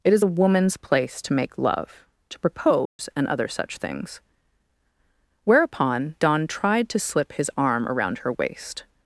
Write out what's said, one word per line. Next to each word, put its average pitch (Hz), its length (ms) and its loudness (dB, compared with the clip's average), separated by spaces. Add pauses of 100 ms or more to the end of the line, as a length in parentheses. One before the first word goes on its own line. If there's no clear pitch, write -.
It 190 100 6
is 214 100 4
a 208 60 4
woman's 190 500 2
place - 460 -2
to - 100 -4
make 131 260 -2
love, - 480 -4 (220)
to - 100 -18
propose - 760 0
and 139 120 0
other 123 200 -2
such - 300 -8
things." - 420 -10 (1200)
Whereupon 151 760 2
Don 156 280 2
tried 220 440 -2
to 214 80 -2
slip - 340 -2
his - 240 -4
arm 120 320 0
around 120 300 -2
her - 140 -4
waist. - 520 -8 (220)